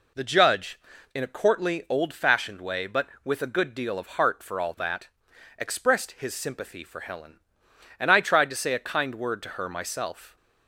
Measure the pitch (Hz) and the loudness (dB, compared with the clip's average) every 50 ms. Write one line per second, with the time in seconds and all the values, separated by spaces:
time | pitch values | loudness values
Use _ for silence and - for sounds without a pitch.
0 | _ _ _ 131 131 117 151 190 185 147 110 98 - - - _ _ - - - | _ _ _ -10 -6 4 6 8 8 8 6 2 -2 -12 -16 _ _ -20 -20 -20
1 | - _ _ 135 131 - - - - 208 220 - 180 175 170 170 - _ 131 139 | -20 _ _ -6 -6 -6 -6 4 4 4 4 4 0 -2 -2 -4 -4 _ 0 0
2 | 165 156 - - - 139 123 117 - - 101 90 90 92 92 92 92 98 107 135 | 0 -2 -4 0 4 4 4 4 2 -10 -12 -10 -6 -4 -2 -2 -2 0 -2 -2
3 | 139 - - - _ 131 139 - 151 131 117 175 180 139 113 131 123 117 101 92 | -2 -2 -12 -10 _ -4 -2 -2 -2 -2 -2 -2 -2 -2 -4 -6 -4 -4 -4 -6
4 | 87 - - - 156 120 - _ - - 98 92 87 85 82 - - 85 85 90 | -8 -6 0 2 2 2 2 _ -8 -6 -4 -2 -2 -2 -2 -4 -4 -4 -4 -4
5 | - - _ _ _ _ _ - - - - - - - - - _ 247 262 - | -8 -16 _ _ _ _ _ -20 -20 -20 -10 -8 -6 -6 -6 -6 _ -4 -4 -4
6 | - - - - 139 123 - - - 151 123 - 101 - - 92 80 - - 82 | -4 -12 -12 -10 -10 -10 -8 -8 -8 -10 -10 -10 -14 -14 -14 -18 -18 -14 -16 -14
7 | - - 92 82 78 78 78 _ _ _ _ _ _ _ _ _ - - - _ | -12 -12 -12 -12 -14 -20 -20 _ _ _ _ _ _ _ _ _ -20 -20 -10 _
8 | 123 151 185 202 - - 180 156 147 135 131 - - 147 127 120 _ - - 156 | 2 4 4 4 6 4 4 4 4 4 0 -4 -2 -2 -2 -2 _ -4 -2 -2
9 | 143 135 120 110 120 120 113 104 - - - - 95 90 87 87 90 - - 131 | -2 -2 -4 -6 -4 -4 -4 -6 -8 -12 -8 -6 -6 -6 -6 -6 -8 -6 -6 -6
10 | 120 85 - - - - _ _ _ _ _ _ _ | -6 -8 -8 -12 -18 -20 _ _ _ _ _ _ _